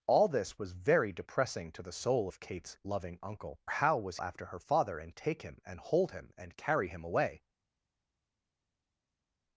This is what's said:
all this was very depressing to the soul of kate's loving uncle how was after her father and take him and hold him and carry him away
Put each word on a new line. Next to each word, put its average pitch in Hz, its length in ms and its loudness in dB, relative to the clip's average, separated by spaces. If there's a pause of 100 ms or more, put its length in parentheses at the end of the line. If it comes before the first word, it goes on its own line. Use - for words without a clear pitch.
all 165 200 8
this 123 300 0
was 98 140 -6
very 104 400 4
depressing 90 600 -2
to 90 100 -12
the 87 80 -10
soul 117 360 2
of 90 140 -8
kate's - 460 -10
loving 90 360 -4
uncle 92 480 -10
how 147 280 4
was 95 240 -4
after 90 240 -6
her 90 160 -10
father 113 380 2
and 82 180 -12
take 160 240 -2
him 80 240 -12
and 92 160 -12
hold 175 320 2
him 69 240 -14
and 90 220 -14
carry 139 300 0
him 80 140 -10
away 87 420 0 (2250)